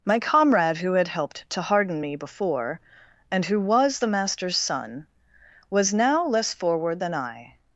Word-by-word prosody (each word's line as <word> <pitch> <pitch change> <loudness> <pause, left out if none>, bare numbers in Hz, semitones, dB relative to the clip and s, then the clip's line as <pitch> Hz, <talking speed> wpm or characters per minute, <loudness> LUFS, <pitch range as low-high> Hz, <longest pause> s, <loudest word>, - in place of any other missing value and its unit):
My 210 +3 +2
comrade, 280 - +4
who 185 +2 -2
had 180 -1 +3
helped 155 -4 -6
to 185 - -3
harden 185 -4 +1
me 145 -1 -6
before, 145 - -5 0.5
and 190 0 0
who 205 +4 0
was 250 +8 +3
the 240 - 0
master's 195 -3 -1
son, - - -2 0.6
was 200 0 +3
now 265 +10 +3
less 225 -6 0
forward 170 -1 -2
than 175 -2 -4
I. 120 -3 -8
185 Hz, 165 wpm, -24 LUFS, 165-210 Hz, 0.6 s, comrade